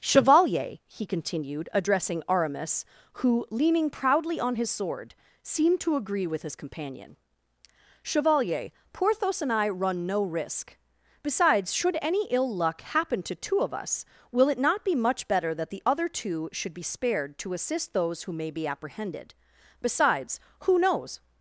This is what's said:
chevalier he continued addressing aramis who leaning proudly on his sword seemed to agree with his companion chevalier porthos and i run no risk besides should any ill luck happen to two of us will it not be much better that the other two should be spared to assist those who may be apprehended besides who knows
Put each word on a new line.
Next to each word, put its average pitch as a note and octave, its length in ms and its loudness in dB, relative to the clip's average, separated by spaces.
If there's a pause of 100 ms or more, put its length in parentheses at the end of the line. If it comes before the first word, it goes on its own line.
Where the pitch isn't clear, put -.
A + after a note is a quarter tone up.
chevalier A#3 840 6
he - 180 -8
continued D#3 680 -4
addressing F#3 540 0
aramis D#3+ 560 -2 (300)
who A#3+ 380 2
leaning D#4 400 2
proudly D4 480 0
on B3 160 -2
his A3 160 -2
sword B2+ 440 -6 (300)
seemed E4+ 380 2
to D#4 160 0
agree G3+ 280 -2
with D#3+ 180 -4
his D3+ 120 -8
companion C3+ 640 -10 (840)
chevalier B3+ 680 2 (220)
porthos G4 480 0
and C4+ 100 0
i G#3+ 160 2
run F#3 400 -2
no G3+ 160 0
risk - 540 -4 (460)
besides C4+ 500 2
should F4 300 0
any F#4 260 0
ill B3+ 260 0
luck E3 280 0
happen C4 400 -2
to F3 120 -6
two - 260 -2
of D#3 120 0
us - 320 -6 (260)
will C4 200 4
it B3 80 -2
not D#4 260 0
be F4+ 100 2
much B3 320 0
better E3 280 0
that D#3+ 160 -4
the F#3+ 160 -8
other D#4 220 0
two E3 440 -4
should E3+ 220 -8
be F3+ 80 -10
spared D#3 560 -2
to F3+ 160 -6
assist - 400 -6
those E3+ 300 0
who F3+ 80 -6
may D#3+ 180 -4
be D#3 160 -4
apprehended D3+ 680 -6 (480)
besides A3+ 580 0 (260)
who F#4 120 6
knows D#4+ 440 0 (200)